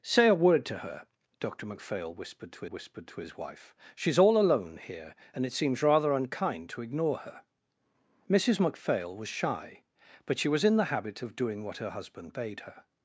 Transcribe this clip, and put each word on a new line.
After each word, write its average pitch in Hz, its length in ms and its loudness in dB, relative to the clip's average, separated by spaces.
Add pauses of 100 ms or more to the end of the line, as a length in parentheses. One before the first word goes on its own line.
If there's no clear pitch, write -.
"Say 233 240 6
a 214 60 8
word 170 320 6
to 101 140 -8
her," 76 260 -12 (340)
Doctor - 280 -6
Macphail 98 440 -6
whispered 87 420 -14
to - 120 -12
whispered - 440 -12
to - 120 -12
his - 160 -12
wife. - 380 -12 (200)
"She's 151 240 0
all 214 200 8
alone 110 400 2
here, 80 360 -12 (200)
and 127 100 -2
it 127 80 -4
seems 135 300 0
rather 147 320 4
unkind 131 560 -4
to - 120 -8
ignore 143 360 -2
her." - 240 -16 (840)
Missus 196 320 4
Macphail 117 560 0
was 107 140 -10
shy, - 540 -6 (420)
but 131 140 -2
she - 100 0
was 151 160 2
in 214 140 6
the 196 100 0
habit 104 320 -6
of 113 160 -8
doing 110 260 -2
what 104 140 -8
her 107 140 -6
husband 90 420 -12
bade 110 280 -8
her. - 260 -18 (180)